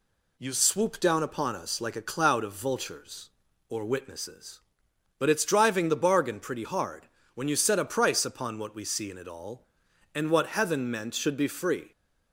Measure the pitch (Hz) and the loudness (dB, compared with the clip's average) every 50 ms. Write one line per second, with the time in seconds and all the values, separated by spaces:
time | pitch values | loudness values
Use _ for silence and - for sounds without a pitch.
0 | _ _ _ _ _ _ _ _ 123 131 131 - - - - 190 220 220 - - | _ _ _ _ _ _ _ _ -8 -6 0 2 2 2 2 2 -2 -2 -2 0
1 | - 175 165 160 156 143 - - 147 127 107 90 82 - - - 120 113 110 113 | 2 2 2 2 0 -2 -2 -4 -4 -2 -4 -6 -6 -8 -6 -4 -4 -6 -6 -8
2 | - - - 165 160 151 131 113 107 104 98 98 117 135 131 - - - 85 71 | -10 -8 -2 2 2 4 4 2 -2 -4 -8 -6 -4 -4 -4 -4 -6 -10 -12 -16
3 | - - - - - - _ _ _ _ _ _ _ _ 117 113 107 107 131 135 | -16 -16 -16 -16 -16 -18 _ _ _ _ _ _ _ _ -8 -6 -2 -2 -4 -4
4 | - - 87 - - - - - - - - - _ _ _ _ _ _ _ _ | -4 -10 -12 -12 -12 -12 -12 -18 -20 -20 -20 -20 _ _ _ _ _ _ _ _
5 | _ _ _ _ 135 147 151 151 - - 190 208 220 226 185 190 170 160 151 127 | _ _ _ _ 2 2 2 2 2 2 4 4 4 4 4 2 0 0 0 2
6 | 160 180 190 180 147 120 107 101 - - 131 117 107 - 175 190 139 92 76 76 | 2 4 4 4 2 0 -6 -8 -8 -8 -8 -8 -6 -4 -4 -4 -4 -4 -8 -14
7 | - _ _ _ _ _ _ 120 131 147 147 135 - - 214 180 151 - - 226 | -20 _ _ _ _ _ _ -6 -4 -2 -2 0 2 2 2 2 0 -2 0 2
8 | 240 185 120 - - - - - 131 117 110 107 107 107 - 107 101 - - - | 2 2 2 0 -2 -4 -6 -6 -8 -8 -6 -8 -10 -10 -10 -12 -8 -8 -6 -6
9 | 107 98 92 92 87 90 85 85 85 101 123 - _ _ _ _ _ _ _ _ | -6 -8 -10 -12 -14 -14 -14 -12 -12 -12 -14 -14 _ _ _ _ _ _ _ _
10 | _ _ _ 151 156 156 165 160 147 - - 202 220 175 160 139 127 123 117 110 | _ _ _ -4 8 10 10 10 10 6 2 0 2 2 2 0 0 -2 -2 -4
11 | 110 117 - - - 156 143 131 143 131 - - - 185 139 90 - - _ _ | -4 -6 -6 0 0 0 2 2 0 0 0 -2 0 0 0 0 -4 -12 _ _
12 | _ _ _ _ _ _ | _ _ _ _ _ _